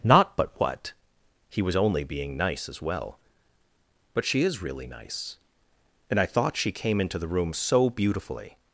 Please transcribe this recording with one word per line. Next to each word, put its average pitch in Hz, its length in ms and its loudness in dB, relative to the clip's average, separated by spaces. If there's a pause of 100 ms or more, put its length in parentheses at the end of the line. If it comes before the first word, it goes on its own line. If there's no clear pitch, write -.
Not 147 320 6
but - 220 0
what - 360 -4 (540)
he - 140 -2
was 90 140 2
only 92 280 4
being 69 340 -6
nice 82 320 -4
as - 120 -14
well. 80 380 -6 (960)
But 120 100 -2
she 135 180 0
is 160 200 -2
really 65 260 -8
nice. 57 500 -12 (720)
And 104 100 2
I 92 60 2
thought 135 300 0
she - 160 -2
came 107 280 -2
into 92 180 -2
the 82 100 -4
room 85 260 0
so 127 360 2
beautifully. 95 680 -4 (160)